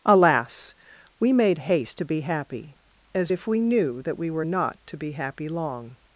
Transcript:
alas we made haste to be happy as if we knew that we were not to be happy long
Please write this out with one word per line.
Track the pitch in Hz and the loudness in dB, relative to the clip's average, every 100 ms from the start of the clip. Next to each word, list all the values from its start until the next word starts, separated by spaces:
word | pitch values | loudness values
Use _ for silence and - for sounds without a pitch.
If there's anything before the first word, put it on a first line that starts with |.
alas | - 196 170 131 120 - - - - - _ _ | 6 8 8 6 0 -12 -16 -18 -20 -20 _ _
we | 233 | 2
made | 262 214 160 | 4 4 0
haste | 139 170 113 - | 0 0 0 -8
to | |
be | 156 156 | -4 -4
happy | 147 160 139 120 147 - _ _ _ | -2 -6 -6 -12 -12 -20 _ _ _
as | 190 175 | -4 -2
if | 180 - | -2 0
we | 220 | 0
knew | 233 240 156 123 | 2 2 0 -2
that | 160 - | -6 -6
we | 165 | -4
were | 160 | -4
not | 156 185 143 - - | -2 -2 -2 -6 -16
to | 151 | -10
be | 151 | -10
happy | 147 135 - 151 | -8 -10 -8 -8
long | 147 156 123 117 127 _ | -6 -6 -8 -14 -20 _